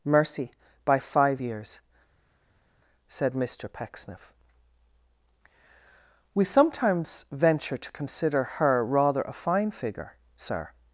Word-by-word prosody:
'Mercy, 150 -3 +2 0.3
by 140 -2 +5
five 140 -1 +2
years,' 110 -4 -6 1.3
said 130 -2 -1
Mister 130 -2 -3
Pecksniff. - - -10 2.0
'We 200 - +3
sometimes 215 - +4
venture 145 -2 +2
to - - -5
consider 145 0 +1
her 130 -3 +2
rather 140 +1 +2
a - - -8
fine 200 +5 -1
figure, 115 - -9 0.2
sir. - - -6
140 Hz, 100 wpm, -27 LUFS, 130-160 Hz, 2.0 s, by